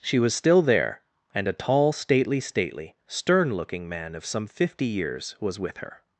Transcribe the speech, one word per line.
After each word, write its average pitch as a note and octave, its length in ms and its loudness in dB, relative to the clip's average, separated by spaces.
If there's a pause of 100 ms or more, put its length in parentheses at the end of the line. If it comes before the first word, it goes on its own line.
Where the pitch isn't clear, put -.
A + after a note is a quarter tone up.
She - 140 0
was A#2 160 2
still E3+ 300 6
there, D#2+ 400 2 (300)
and G2+ 140 -2
a F#2+ 60 0
tall, C#3+ 400 2
stately C3 500 0
stately, D#2+ 560 -4 (120)
stern F3+ 460 2
looking F2 340 -6
man E2 260 -8
of E2 120 -12
some G#2+ 200 -4
fifty E3+ 400 -4
years F2 540 -4
was F#2+ 180 -4
with F#2 200 -6
her. - 240 -14 (180)